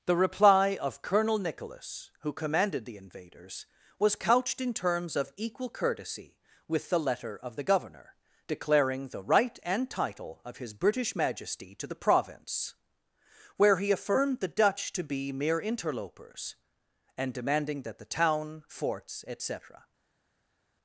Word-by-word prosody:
The 175 - +4
reply 195 +1 +6
of 140 -4 -4
Colonel 220 +2 +3
Nicholas, 175 -7 -7
who 150 -1 -3
commanded 160 - 0
the 115 -4 -11
invaders, 90 -2 -13 0.3
was 210 0 +4
couched 245 +5 +3
in 250 -2 -1
terms 175 -4 -1
of 135 -1 -1
equal 230 +4 -5
courtesy - - -4 0.3
with 160 -1 -2
the 175 - +3
letter 125 -7 -3
of 125 -2 -10
the 145 - -6
governor, 170 - 0 0.3
declaring 135 -3 +2
the - - -8
right 235 - +3
and 220 +9 -1
title 100 -7 -5
of 120 0 -10
his 120 -4 -9
British 215 - +1
Majesty - - -3
to - - -7
the - - -8
province, - - +1 0.8
where 205 -1 +8
he 200 +2 0
affirmed 260 +7 +2
the 190 - -1
Dutch 200 +1 +2
to 180 - -2
be 140 -2 -4
mere 155 +5 +1
interlopers; 160 - -5 0.6
and 130 -1 -2
demanding 145 +3 -1
that 110 -3 -10
the - - -14
town, 155 -1 0
forts, - - -6
et - - -9
cetera. - - -7
160 Hz, 145 wpm, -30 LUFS, 135-200 Hz, 0.8 s, where